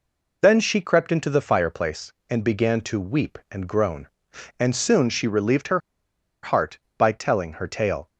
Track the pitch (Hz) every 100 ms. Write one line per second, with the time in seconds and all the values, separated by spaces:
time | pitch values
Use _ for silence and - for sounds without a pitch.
0 | _ _ _ _ 190 220 - 214 - 165
1 | 165 165 151 143 - 104 85 - 82 76
2 | - _ _ 120 107 104 113 113 - 107
3 | 92 143 110 - _ 101 92 107 101 76
4 | 71 _ _ - - _ 123 123 - 220
5 | 120 - 117 101 104 139 - 185 _ _
6 | _ _ _ _ - 117 80 - _ _
7 | 110 107 - 110 85 80 90 - 107 76
8 | -